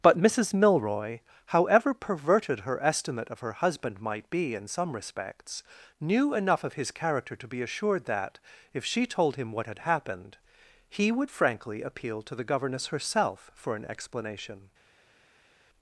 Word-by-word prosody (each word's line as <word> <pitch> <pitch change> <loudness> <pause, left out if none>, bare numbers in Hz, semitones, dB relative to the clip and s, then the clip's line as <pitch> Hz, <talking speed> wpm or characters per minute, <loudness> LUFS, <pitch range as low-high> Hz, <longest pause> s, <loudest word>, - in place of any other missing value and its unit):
But 170 -1 +10
Missus 220 +2 +4
Milroy, 115 - +4 0.3
however 205 +10 +6
perverted 195 - +2
her 130 0 -3
estimate 140 -6 0
of - - -11
her 110 -3 -5
husband 135 - -1
might 105 -1 -5
be 170 -9 -1
in 100 - -9
some 175 - -3
respects, - - -8 0.4
knew 225 - +3
enough 190 -7 +3
of - - -4
his 140 -5 -4
character 155 -6 -2
to 125 - -14
be 125 +1 -6
assured 195 - -1
that, - - -3 0.3
if - - -5
she 240 +1 +2
told 170 - +1
him 130 -5 -6
what 115 +1 -4
had 105 - -11
happened, 120 - -2 0.5
he 210 +1 +2
would 275 +4 0
frankly 110 - 0
appeal 110 -3 -7
to - - -11
the 125 - -6
governess 135 -2 -1
herself - - -1
for - - -5
an - - -8
explanation. 105 -3 -9
145 Hz, 160 wpm, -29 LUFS, 115-190 Hz, 0.5 s, But